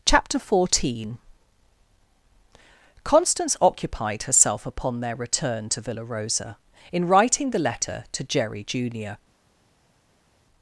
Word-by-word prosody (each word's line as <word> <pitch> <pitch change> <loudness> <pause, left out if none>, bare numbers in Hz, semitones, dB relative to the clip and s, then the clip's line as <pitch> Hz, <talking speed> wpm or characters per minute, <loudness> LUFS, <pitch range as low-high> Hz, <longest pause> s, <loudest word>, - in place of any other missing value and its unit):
CHAPTER 290 0 +3
fourteen 135 - 0 1.9
Constance 320 0 +3
occupied 115 - 0
herself - - +6
upon 125 -2 -6
their 120 -1 -5
return 115 -2 -3
to 120 0 -1
Villa 115 -1 -9
Rosa 115 -1 -4 0.3
in 175 0 -2
writing 230 - +4
the 215 - -1
letter 115 - -3
to - - -5
Jerry 105 -1 -3
Junior. 115 -5 -7
120 Hz, 100 wpm, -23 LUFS, -, 1.9 s, herself